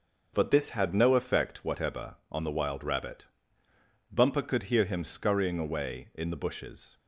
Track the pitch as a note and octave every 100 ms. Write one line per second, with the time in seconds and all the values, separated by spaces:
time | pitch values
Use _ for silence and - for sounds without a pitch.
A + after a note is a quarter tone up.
0 | _ _ _ - G2 D3 - A2 F#2 G2
1 | B2 C3 - F#2 C2+ - E2 D2 D#2 B1
2 | A1 - _ D#2 D#2+ D2+ D2 C#2 D2 C#2
3 | - - - _ _ _ _ _ _ _
4 | _ G2+ B2+ C#3 - B2 G#2+ A#2 F#2 F2+
5 | E2 - G#2+ G2+ F#2 F2 D#2 D2+ C2+ B1+
6 | B1+ - E2+ D#2+ F2 - A#1+ A1+ - -